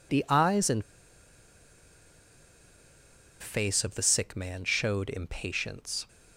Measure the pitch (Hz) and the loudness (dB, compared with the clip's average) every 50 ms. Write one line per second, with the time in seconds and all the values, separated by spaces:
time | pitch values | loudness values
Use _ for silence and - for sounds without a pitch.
0 | - - 147 139 - - 143 147 160 180 202 208 190 - 127 107 - - - - | -2 0 0 0 2 4 4 6 6 6 4 4 2 2 2 0 -2 -6 -14 -20
1 | - - - - - - - - - - - - - - - - - - - - | -20 -20 -20 -20 -20 -20 -20 -20 -20 -20 -20 -20 -20 -20 -20 -20 -20 -20 -20 -20
2 | - - - - - - - - - - - - - - - - - - - - | -20 -20 -20 -20 -20 -20 -20 -20 -20 -20 -20 -20 -20 -20 -20 -20 -20 -20 -20 -20
3 | - - - - - - - - - - - 117 104 101 98 - - 95 - - | -20 -20 -20 -20 -20 -20 -20 -16 -16 -4 -2 0 0 2 2 0 -2 -2 -4 0
4 | - - - - 101 - - 101 90 92 90 92 95 - - - - 110 101 98 | 2 2 2 2 0 -4 -6 -8 -8 -6 -8 -6 -2 -2 0 0 2 0 0 0
5 | 98 - - 92 87 - - - - 95 - - - - 98 92 _ - - - | -2 -2 -4 -6 -6 -8 -8 -8 -6 -4 -4 -4 -4 -6 -8 -12 _ -6 -6 -6
6 | - - - - - - - | -6 -8 -16 -20 -20 -20 -20